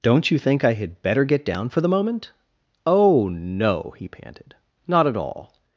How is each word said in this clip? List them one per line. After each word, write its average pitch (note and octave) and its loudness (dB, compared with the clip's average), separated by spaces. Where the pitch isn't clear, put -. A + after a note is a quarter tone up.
"Don't B2+ 2
you D#3 2
think C#3 0
I A#2+ 2
had G2+ -10
better A#2+ 2
get C#3 -2
down F#2+ -4
for D#3+ -2
the E3+ -2
moment?" G#3 -4
"Oh, F3 4
no," F2+ -2
he F2 -12
panted. - -20
"Not E3+ 2
at B2 -2
all. - -8